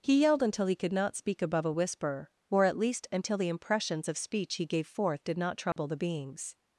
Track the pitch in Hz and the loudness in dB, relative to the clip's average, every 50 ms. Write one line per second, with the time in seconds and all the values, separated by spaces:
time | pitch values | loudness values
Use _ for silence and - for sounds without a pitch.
0 | - - 269 277 294 302 302 277 262 220 - - 196 185 185 - - 175 190 190 | 4 4 6 6 6 6 6 4 4 0 2 0 0 0 0 0 0 0 0 0
1 | 196 202 - - _ 208 190 - 185 160 165 165 160 160 151 165 175 175 - _ | 0 0 -4 -4 _ -4 -2 -2 -2 0 0 0 0 0 0 0 0 -2 -2 _
2 | - 147 139 135 143 _ _ _ _ _ 196 196 196 185 - 175 214 240 240 - | -4 -4 -4 -4 -10 _ _ _ _ _ 4 4 4 4 4 2 0 0 -2 -4
3 | - - - 185 185 - 214 196 190 170 165 170 - - 214 214 - - 165 156 | -8 -4 -4 -4 -2 -2 -2 0 0 -2 -2 -4 -2 -2 -2 -2 0 -2 -4 -4
4 | - - 156 - - - - 214 180 _ - - 170 151 - 160 156 - - - | -4 -4 -6 -6 -6 -4 -2 -4 -2 _ -4 -6 -4 -2 -2 -2 -2 -4 -4 -2
5 | 208 180 147 143 _ - 165 170 175 180 - - - 185 170 - 156 147 160 143 | -2 0 -2 -2 _ -4 -2 -2 -2 -4 -4 -4 -4 -4 -2 -2 -4 -4 -4 -4
6 | 180 175 170 151 135 135 135 - - - - _ _ _ _ | -4 -4 -4 -6 -8 -10 -12 -12 -14 -14 -14 _ _ _ _